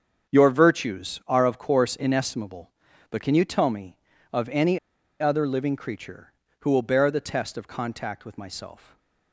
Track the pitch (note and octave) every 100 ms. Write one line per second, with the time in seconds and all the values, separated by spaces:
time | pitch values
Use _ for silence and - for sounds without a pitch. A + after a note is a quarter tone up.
0 | _ _ _ C#3 C#3 C3 E3 - B2 F#2+
1 | F#2 - - B2+ B2+ A#2 - C3+ B2 -
2 | C3+ C3+ C3 B2 G2+ - - _ _ _
3 | _ A2 - D#3 F#3 - D3 G#2 F#2+ _
4 | _ _ _ B2 A#2 D3 E3 F3+ _ _
5 | _ _ D3+ D3+ D3 C3 C#3+ C#3 - G#2
6 | - F2+ - _ _ _ D3 C3+ A#2 C3
7 | C#3+ D3 - C3+ A2 - - - A#2 A2+
8 | A2+ G2+ A2 - G2 - F2 - - _
9 | _ _ _